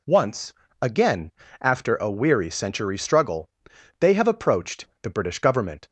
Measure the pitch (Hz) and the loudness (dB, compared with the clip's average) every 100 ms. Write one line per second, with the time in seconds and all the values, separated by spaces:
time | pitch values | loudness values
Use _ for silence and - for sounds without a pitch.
0 | - 190 107 - - _ _ _ 127 110 | 4 2 2 -6 -16 _ _ _ -2 2
1 | 226 101 82 _ - - 131 127 - 113 | 2 0 -6 _ -20 -2 0 0 0 0
2 | 107 101 147 - 87 - 101 - 104 98 | -2 0 2 2 0 -4 -6 -4 -6 -6
3 | - 151 156 82 - _ - - _ _ | 0 2 2 -6 -10 _ -20 -20 _ _
4 | 175 202 226 226 - 101 85 - - _ | 2 4 2 2 0 0 -2 -14 -16 _
5 | 110 107 87 - 135 127 95 73 - | -8 -4 -4 0 0 0 -4 -10 -16